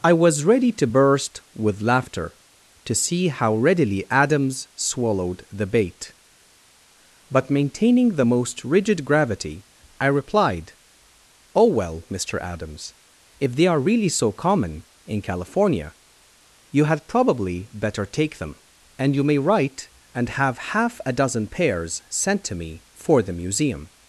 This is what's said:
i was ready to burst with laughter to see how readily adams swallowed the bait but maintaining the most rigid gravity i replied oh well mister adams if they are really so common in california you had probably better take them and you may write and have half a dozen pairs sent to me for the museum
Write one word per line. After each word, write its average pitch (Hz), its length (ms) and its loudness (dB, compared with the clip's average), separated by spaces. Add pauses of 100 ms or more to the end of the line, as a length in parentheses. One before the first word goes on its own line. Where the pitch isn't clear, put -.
i 170 100 6
was 165 320 4
ready 240 280 4
to - 140 0
burst 135 560 2 (120)
with 104 280 -2
laughter 113 560 -2 (480)
to 113 100 -4
see 175 320 -2
how 117 300 0
readily 120 520 2
adams 139 640 0
swallowed 98 800 -4
the 101 160 -4
bait 101 460 -2 (1160)
but 131 220 0
maintaining 214 640 2
the 139 100 2
most 123 400 0
rigid 185 400 0
gravity 120 600 -2 (340)
i 131 60 -2
replied 139 680 0 (840)
oh 208 100 6
well 92 460 -2
mister - 280 -6
adams 82 540 -10 (460)
if 127 160 -2
they 160 100 4
are 160 240 2
really 214 220 2
so 113 240 0
common 110 500 -2 (220)
in 104 160 -4
california 90 760 -2 (760)
you 143 120 4
had 151 240 0
probably 110 680 0
better 107 320 -4
take 151 320 -4
them 76 200 -10 (420)
and 135 160 2
you 143 80 2
may 147 140 2
write 147 520 0 (240)
and 120 220 -4
have 135 400 -2
half 233 300 -2
a 131 80 -2
dozen 123 340 -2
pairs 90 600 -4
sent 190 360 -2
to 104 100 -8
me 80 280 -12 (100)
for 139 300 2
the 90 140 -6
museum 92 520 -4 (200)